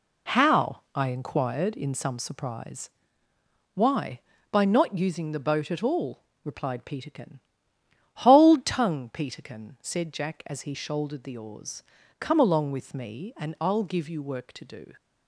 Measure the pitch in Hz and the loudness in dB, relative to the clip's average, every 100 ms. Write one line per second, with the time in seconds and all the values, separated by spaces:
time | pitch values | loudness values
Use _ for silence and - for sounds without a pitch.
0 | _ _ - 226 294 214 - - _ 139 | _ _ -2 2 4 4 2 -8 _ -4
1 | 135 127 - 156 123 127 190 214 143 131 | -4 -4 -2 0 0 -2 -4 -2 -6 -4
2 | 139 123 - 139 131 117 - 127 - _ | -4 -6 -10 -8 -8 -8 -12 -14 -16 _
3 | _ _ _ _ _ _ _ - 175 233 | _ _ _ _ _ _ _ 0 2 2
4 | - 123 _ _ _ - 202 226 320 185 | -4 -12 _ _ _ 2 4 4 2 0
5 | 185 165 156 151 135 151 147 170 233 339 | -2 -2 -6 -4 0 0 -2 -4 -2 -2
6 | 143 - _ _ 151 - 139 123 - 139 | -4 -8 _ _ -12 -8 -8 -8 -8 -10
7 | 139 - 123 135 _ _ _ _ _ _ | -10 -16 -18 -20 _ _ _ _ _ _
8 | _ - 240 277 320 302 - - 226 151 | _ 2 10 10 12 8 4 0 0 0
9 | 120 - 139 - - 110 107 135 - 175 | -6 -6 -6 -6 -14 -12 -12 -14 -8 -6
10 | 170 - 147 - - 143 - 139 - 151 | -6 -6 -8 -8 -12 -10 -8 -10 -4 -4
11 | 147 143 131 117 110 107 - - _ _ | -4 -8 -10 -12 -12 -12 -14 -16 _ _
12 | _ _ - 320 226 156 147 135 - 135 | _ _ 0 4 6 4 2 -4 -6 -10
13 | 113 113 202 - 156 - 170 214 185 175 | -8 -10 -12 -8 -10 -2 -2 0 -2 -4
14 | 151 160 143 131 - - 135 104 71 - | -4 -8 -6 -8 -10 -18 -16 -16 -18 -20
15 | _ _ | _ _